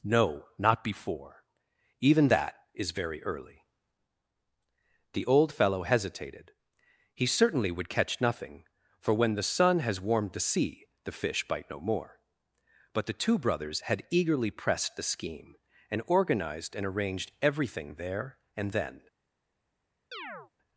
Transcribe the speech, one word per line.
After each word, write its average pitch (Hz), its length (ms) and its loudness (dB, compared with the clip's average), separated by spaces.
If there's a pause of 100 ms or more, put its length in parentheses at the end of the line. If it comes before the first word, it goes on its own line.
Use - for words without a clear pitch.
"No, 98 440 2 (100)
not 110 260 4
before. 82 600 -8 (560)
Even 147 300 6
that 85 460 2
is 90 200 -6
very 82 300 -6
early." 73 420 -8 (1500)
The 101 120 -2
old 147 280 4
fellow 98 300 2
hesitated; 98 720 -2 (600)
he 127 140 -2
certainly 135 460 2
would 87 160 -6
catch - 320 -2
nothing, 71 440 -2 (360)
for 113 120 0
when 110 220 4
the 101 160 -4
sun 180 300 4
has 110 180 -2
warmed 107 340 0
the 98 60 -8
sea - 480 -2 (160)
the 95 80 -8
fish - 360 -4
bite 78 220 -6
no 73 120 -10
more; 95 400 -4 (720)
but 107 140 -2
the - 120 -6
two 226 180 2
brothers 78 440 -2 (100)
had 98 180 -2
eagerly 160 420 2
pressed - 440 -2
the - 80 -10
scheme, - 540 -8 (340)
and 107 160 -2
organized 101 680 0
and 98 100 -4
arranged 95 540 -4
everything 123 540 -2
there 95 440 -8 (160)
and 101 160 -4
then. 82 320 -4 (1800)